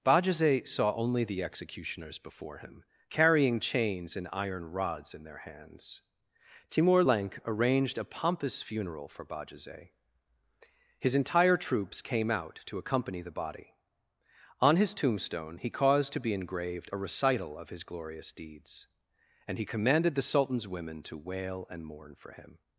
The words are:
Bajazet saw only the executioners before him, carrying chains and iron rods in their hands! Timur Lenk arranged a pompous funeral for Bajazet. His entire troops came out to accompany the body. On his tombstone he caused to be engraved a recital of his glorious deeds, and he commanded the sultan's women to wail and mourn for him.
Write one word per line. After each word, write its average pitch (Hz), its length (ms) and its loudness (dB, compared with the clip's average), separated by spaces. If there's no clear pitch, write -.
Bajazet 156 640 6
saw 107 280 2
only 120 280 2
the 98 200 -2
executioners 82 720 -8
before 76 400 -12
him, - 280 -16
carrying 151 500 4
chains 101 560 -2
and 90 160 -6
iron 92 400 -4
rods 85 420 -4
in 80 100 -14
their 78 160 -14
hands! - 640 -14
Timur 180 340 6
Lenk 107 460 4
arranged 120 500 2
a 110 80 -4
pompous - 560 -2
funeral 82 480 -4
for - 160 -12
Bajazet. 76 680 -10
His 127 160 2
entire 175 420 4
troops 104 460 -2
came 113 260 0
out 87 380 -4
to 101 100 -8
accompany 95 460 -2
the 85 80 -10
body. 80 420 -8
On 147 160 8
his 202 160 4
tombstone 87 640 0
he 117 140 -4
caused 139 420 4
to - 80 -2
be 113 140 0
engraved 87 560 -4
a 101 60 -4
recital 98 600 0
of 85 120 -12
his 85 160 -10
glorious 80 480 -8
deeds, 78 560 -12
and 101 120 -4
he 110 60 -4
commanded 139 520 2
the 135 60 0
sultan's 127 440 0
women 82 360 -6
to - 140 -8
wail 92 540 -6
and 82 160 -8
mourn 76 300 -14
for - 160 -18
him. 73 260 -18